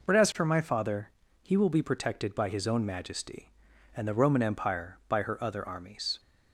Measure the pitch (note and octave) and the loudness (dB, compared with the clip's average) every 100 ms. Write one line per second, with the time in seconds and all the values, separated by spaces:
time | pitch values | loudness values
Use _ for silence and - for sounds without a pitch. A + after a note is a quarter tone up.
0 | - G#3 G3+ - D#3+ D#3+ D#3 A#2 G#2+ G#2 | 4 6 6 4 2 2 2 0 0 -2
1 | G#2 _ _ _ - G3 G3 D#3 - C3+ | -6 _ _ _ 0 2 4 2 0 -2
2 | - - G#2+ G#2+ G2+ G2+ G2+ A#2 G#2 F2+ | -2 -2 -4 -2 -2 -2 0 0 0 -4
3 | E2+ - - - - _ _ _ - - | -8 -12 -12 -16 -18 _ _ _ -14 -6
4 | G#2+ G#2+ C#3+ C3+ A2 G2+ G#2 F2+ F2 - | -4 2 4 4 0 0 -2 -4 -8 -18
5 | _ A2 G2 G#2 A#2 G2+ F#2 F2+ F2+ G#2 | _ -2 0 -4 -6 -6 -8 -10 -14 -10
6 | - - _ _ _ | -8 -8 _ _ _